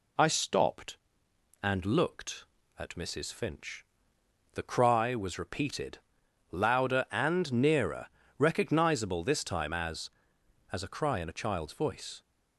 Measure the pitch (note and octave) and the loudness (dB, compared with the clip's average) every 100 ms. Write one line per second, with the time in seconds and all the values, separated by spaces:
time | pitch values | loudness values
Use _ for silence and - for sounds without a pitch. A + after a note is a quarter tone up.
0 | _ - D#3+ - - - - - - - | _ 4 4 4 2 2 2 0 -16 -18
1 | _ _ _ _ _ _ G2+ G2 F2+ D3 | _ _ _ _ _ _ -2 0 0 0
2 | - - - - - _ _ - D#2+ - | 0 -4 -12 -12 -16 _ _ -14 -10 -8
3 | E2 - - - G#2+ - - - _ _ | -8 -8 -10 -6 -6 -6 -14 -16 _ _
4 | _ _ _ _ _ - - - A#2+ A#2 | _ _ _ _ _ -10 -4 4 6 6
5 | A#2 B2 F#2+ - E2+ - C#3+ - C2+ - | 2 -2 -4 -6 -8 -4 -4 -4 -8 -10
6 | _ _ _ _ _ F2+ G#2+ B2+ C3 C3 | _ _ _ _ _ 0 2 4 2 0
7 | - G#2 C#3+ F3+ F3 A#2+ C#3+ D#3 F#2+ B1+ | 0 -2 0 0 2 4 4 4 2 -4
8 | A#1 _ _ - D3 - - D3+ E3 C#3 | -12 _ _ 2 2 2 2 4 4 2
9 | G#2 F2+ F2+ D3+ - F2+ D2+ E2+ E2 D#2+ | 0 -2 0 -2 -2 -2 -2 -2 -4 -6
10 | - _ _ _ _ _ _ G2 G2 - | -10 _ _ _ _ _ _ -8 -8 -4
11 | D3+ A2 E2 - A2+ F#2 D#2 - D3+ - | -2 0 -4 -6 -4 -4 -4 -4 -4 -4
12 | - - _ _ _ | -14 -16 _ _ _